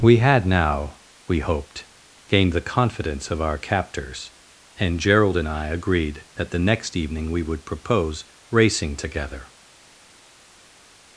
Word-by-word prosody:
"We 120 +1 +10
had 125 -4 +5
now, 75 -5 +1 0.3
we - - 0
hoped, - - -5 0.4
gained 95 -4 +4
the 85 - -2
confidence 90 - -1
of 85 - -3
our 80 -2 -2
captors, - - -4 0.4
and 85 -4 -1
Gerald 100 +1 +5
and 85 -2 0
I 75 -1 -5
agreed 80 -3 -2
that - - -5
the 85 - -1
next 110 +2 +1
evening 80 -1 -4
we 85 +1 -1
would 80 -1 -6
propose 80 -1 -2 0.3
racing 110 -10 +3
together. 65 -2 -8
85 Hz, 135 wpm, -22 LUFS, 75-100 Hz, 0.4 s, We